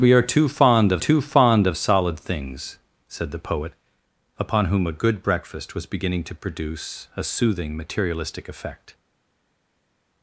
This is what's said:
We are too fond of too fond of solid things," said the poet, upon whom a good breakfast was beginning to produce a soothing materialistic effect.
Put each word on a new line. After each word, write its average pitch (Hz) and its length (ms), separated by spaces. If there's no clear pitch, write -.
We 123 120
are 123 100
too 151 260
fond 117 460
of 85 100
too 147 260
fond 117 460
of 87 100
solid 90 420
things," 67 600
said 76 240
the 82 140
poet, 78 300
upon 107 260
whom 92 220
a 82 60
good 110 300
breakfast - 520
was 87 100
beginning 90 400
to 87 100
produce 80 800
a - 80
soothing 87 540
materialistic 80 720
effect. - 460